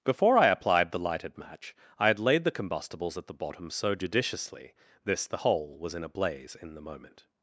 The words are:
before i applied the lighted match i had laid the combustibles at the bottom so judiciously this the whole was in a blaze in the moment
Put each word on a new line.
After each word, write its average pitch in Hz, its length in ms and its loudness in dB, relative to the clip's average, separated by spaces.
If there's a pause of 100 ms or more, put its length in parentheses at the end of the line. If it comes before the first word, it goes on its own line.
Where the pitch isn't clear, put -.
before 214 340 4
i 170 100 8
applied 87 440 4
the 90 80 -4
lighted 85 380 -4
match - 380 -16 (240)
i 107 80 4
had 107 120 4
laid 135 240 2
the 165 80 2
combustibles 82 680 -6
at 85 100 -12
the 78 80 -14
bottom 78 340 -10
so 101 240 -2
judiciously 92 800 -4 (320)
this 98 220 -2
the - 100 -6
whole 78 420 0
was 82 160 -8
in 85 120 -8
a 78 40 -10
blaze 76 460 -4
in 80 200 -14
the 78 60 -14
moment 76 440 -16 (180)